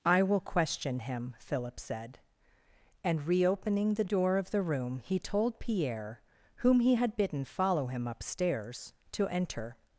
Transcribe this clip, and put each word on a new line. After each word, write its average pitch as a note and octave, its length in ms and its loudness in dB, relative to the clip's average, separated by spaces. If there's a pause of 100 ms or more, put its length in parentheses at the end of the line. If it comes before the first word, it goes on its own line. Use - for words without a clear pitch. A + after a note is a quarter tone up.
"I F#3 180 6
will F#3+ 160 2
question D3+ 600 -2
him," A#2+ 400 -6
Philip B2 400 -6
said A#2 400 -10 (840)
and, D#3+ 240 0
reopening G3+ 680 2
the G#3+ 80 0
door F#3 340 2
of F#3+ 140 -2
the G#3 100 2
room, C3 420 -2
he F#3 160 -2
told A3 400 -2
Pierre, A#2+ 640 -2 (360)
whom B3+ 220 6
he B3 160 6
had A#3 220 0
bidden D3+ 280 0
follow F3+ 420 0
him B2 200 -4
upstairs, A#2+ 840 -4 (200)
to G3 160 0
enter. B2 480 -4 (220)